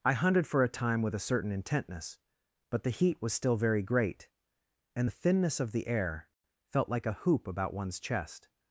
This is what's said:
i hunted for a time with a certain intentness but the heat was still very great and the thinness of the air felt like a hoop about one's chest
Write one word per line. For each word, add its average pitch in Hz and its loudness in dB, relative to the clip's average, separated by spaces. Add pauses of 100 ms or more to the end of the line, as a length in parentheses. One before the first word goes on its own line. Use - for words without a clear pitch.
i 135 4
hunted 180 4
for 135 4
a 123 2
time 117 0
with 107 0
a 104 -4
certain 104 -2
intentness 98 -6 (540)
but 117 -2
the 127 0
heat 170 0
was 113 -2
still 123 2
very 110 2
great 113 0 (640)
and 123 0
the 120 2
thinness 180 2
of 113 -2
the 117 -2
air 90 -2 (380)
felt - -2
like 120 -2
a 104 -4
hoop 170 2
about 95 -4
one's 95 -6
chest - -6 (220)